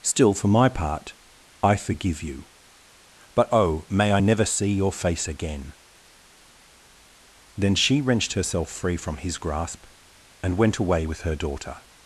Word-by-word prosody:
Still, 100 - +5
for 100 +1 -2
my 115 +6 +6
part, 80 - -5 0.5
I 100 0 +5
forgive 90 -5 -4
you, 70 -3 -11 0.9
but - - +4
oh! 80 0 +2
may 105 +1 +2
I 100 - +4
never 110 +2 +4
see 100 -1 +1
your 95 -1 0
face 85 -2 -2
again." 75 -3 -9 1.8
Then 100 -1 +2
she 130 +11 +5
wrenched 125 -7 +1
herself - - -2
free 90 -1 -3
from 80 -2 -7
his 90 -4 -5
grasp 85 0 -6 0.6
and 90 -2 -2
went 110 -1 +3
away 90 -6 0
with 80 0 -7
her 80 -3 -3
daughter. 70 -2 -8
90 Hz, 150 wpm, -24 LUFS, 80-100 Hz, 1.8 s, my